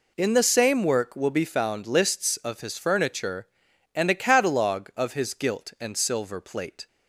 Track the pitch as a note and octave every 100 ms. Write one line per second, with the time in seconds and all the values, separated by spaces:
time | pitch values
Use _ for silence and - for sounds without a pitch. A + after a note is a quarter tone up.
0 | _ - G3 A#3+ A#3 - B3 C4+ F3 C3
1 | A#2+ C#3 C#3 C#3+ D#3+ C3+ A2 G#2+ G#2+ D3
2 | G3 - - - A#2+ A2+ A2+ - E3 G3
3 | C#3+ - G2+ F#2 - _ _ _ _ -
4 | F3 F#3 A#3+ C4 G3 C3 G#2 G2 G2 -
5 | B2+ C#3+ B2 - C3 G2 - _ A2+ G#2
6 | - A#2 G2+ F#2+ - A2+ F2+ - - _